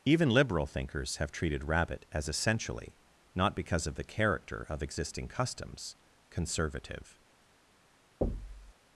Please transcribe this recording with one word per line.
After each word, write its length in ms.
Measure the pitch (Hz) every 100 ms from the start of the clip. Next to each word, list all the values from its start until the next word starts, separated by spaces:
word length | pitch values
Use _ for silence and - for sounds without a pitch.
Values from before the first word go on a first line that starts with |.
Even 280 | - 165 156
liberal 360 | 117 139 82 69
thinkers 520 | - 65 71 65 -
have 120 | 73
treated 360 | - 85 71 71
rabbit 400 | 80 82 - -
as 200 | 80 73
essentially, 680 | 73 - 110 - - 85 - _ _ _ 92
not 180 | 98
because 320 | - 90 85 80
of 100 | 73
the 80 |
character 640 | - - 110 80 - 55 -
of 120 | 76
existing 460 | 80 - 76 - 64
customs, 720 | - 127 - - - - - _ _ _
conservative. 920 | - 80 - 78 69 - - - - _ _ _ _ _ _ _ _ _ _ - - - - - - _